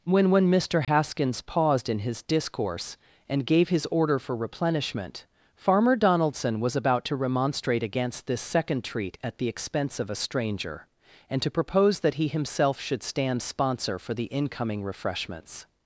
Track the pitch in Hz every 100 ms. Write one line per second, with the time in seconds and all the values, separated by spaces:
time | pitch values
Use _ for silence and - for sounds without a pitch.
0 | - 190 190 190 185 180 - 165 135 151
1 | 151 - 135 120 - 175 156 135 - 107
2 | 117 113 - 160 - - 104 85 - -
3 | _ _ - 139 120 165 175 170 - 165
4 | 156 135 - 120 113 - 170 160 139 117
5 | 92 - - _ _ _ - 190 240 254
6 | 208 175 160 - 127 110 120 135 127 123
7 | - 139 131 127 135 147 - 117 110 127
8 | 123 - - 120 - 170 - 139 - 120
9 | 95 - 120 - 120 - - 156 143 -
10 | 104 104 - 135 113 101 87 76 - _
11 | _ - _ 135 147 - - 196 202 202
12 | 160 139 151 160 143 - 143 - - 127
13 | - - 131 123 - - 135 123 - 92
14 | - 113 117 135 143 - 117 104 98 95
15 | 101 90 - 82 - - - _